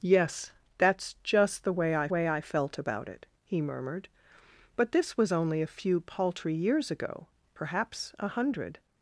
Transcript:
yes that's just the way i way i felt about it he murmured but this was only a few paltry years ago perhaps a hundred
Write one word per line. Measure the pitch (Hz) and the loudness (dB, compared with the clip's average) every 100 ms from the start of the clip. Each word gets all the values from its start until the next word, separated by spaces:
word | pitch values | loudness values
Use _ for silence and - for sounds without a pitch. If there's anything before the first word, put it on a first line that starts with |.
yes | 180 185 160 - - - _ - | 6 4 4 -4 -14 -18 _ 2
that's | 180 185 - - | 4 4 -6 -10
just | - 208 202 - | 2 4 4 0
the | 196 | -2
way | 180 165 | 0 0
i | 156 147 | 0 0
way | 170 165 | 0 0
i | 156 | -2
felt | - 156 139 - | -2 0 0 -4
about | 143 107 - | -4 -4 -8
it | 90 - _ | -14 -20 _
he | _ 175 | _ -2
murmured | 147 131 127 175 - _ _ - - - _ - | -2 -4 -6 -8 -12 _ _ -20 -20 -20 _ -2
but | 240 | 2
this | 339 339 | 2 0
was | - 214 | 0 2
only | 175 165 156 | 2 2 0
a | 156 - | -2 -2
few | 190 175 | 0 0
paltry | - - 185 175 165 | 0 -2 -2 -2 -4
years | 160 185 302 269 | 0 2 0 0
ago | 156 - - - _ _ | -4 -6 -8 -14 _ _
perhaps | - 151 180 226 - - - | -10 -4 -4 -4 -8 -14 -6
a | 202 | -6
hundred | 240 269 196 87 - _ _ | -2 -2 -2 -6 -10 _ _